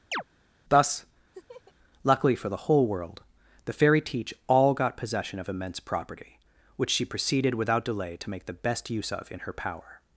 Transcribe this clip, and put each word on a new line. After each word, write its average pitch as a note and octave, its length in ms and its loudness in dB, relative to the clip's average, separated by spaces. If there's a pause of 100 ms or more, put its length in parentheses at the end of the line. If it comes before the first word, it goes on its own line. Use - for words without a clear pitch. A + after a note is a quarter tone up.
(680)
Thus, - 360 4 (1000)
luckily C3+ 320 4
for - 120 -8
the G2 160 -6
whole C#3+ 220 4
world, F2+ 360 -6 (420)
the A#2 80 -6
fairy D3+ 280 6
Teach B2 320 -6 (140)
all C3+ 280 6
got B2+ 220 -2
possession G#2 420 -6
of F#2 100 -6
immense F#2 320 -6
property, - 580 -8 (380)
which C3 140 -2
she - 140 0
proceeded B2+ 500 0
without A2+ 300 0
delay F#2 340 -4
to - 120 -10
make F#2+ 160 -8
the - 60 -8
best A2+ 360 -4
use A2 240 -4
of - 200 -10
in F2+ 80 -12
her - 120 -10
power. - 480 -10 (160)